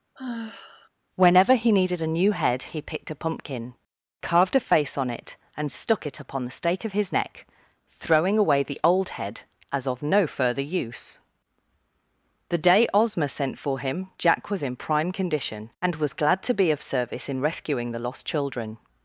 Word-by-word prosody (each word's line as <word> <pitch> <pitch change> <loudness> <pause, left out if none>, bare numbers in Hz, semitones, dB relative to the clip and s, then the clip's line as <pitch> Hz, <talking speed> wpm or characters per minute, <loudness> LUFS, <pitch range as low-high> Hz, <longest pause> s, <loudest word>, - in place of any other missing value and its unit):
Whenever 185 +7 +7
he 230 -1 +2
needed 185 -3 +2
a 160 0 -1
new 200 +4 +4
head 130 -8 0
he 155 - -7
picked 155 +1 -8
a - - -4
pumpkin, 130 -6 -6 0.5
carved 180 +8 +3
a - - +5
face 150 -9 +2
on 130 -3 -1
it 120 - -9 0.2
and 150 -2 -2
stuck 220 -9 0
it 150 +1 -6
upon 135 -2 -5
the 125 - -6
stake 180 +5 -1
of 215 - -4
his 205 -2 0
neck, - - -3 0.4
throwing 175 +7 +2
away 140 -9 +4
the 140 - -7
old 185 +2 +3
head - - -7 0.3
as 135 -1 0
of 125 +2 -4
no 195 +6 +4
further 130 -3 -1
use. 140 -5 -4 1.3
The 170 - -1
day 180 +8 +6
Ozma 205 -7 +3
sent 135 -1 -3
for 135 -2 -3
him 175 +8 -4
Jack 170 +4 +2
was 195 -6 -2
in 125 -2 -3
prime 155 +5 0
condition 150 - -3
and 180 -3 0
was 150 -3 0
glad 180 +6 +2
to 250 - +2
be 190 -5 +3
of 150 - -1
service 125 0 -2
in 130 -1 -3
rescuing 140 -5 -2
the 115 +1 -6
lost 125 +2 -4
children. 125 -7 -3
155 Hz, 180 wpm, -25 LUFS, 135-185 Hz, 1.3 s, Whenever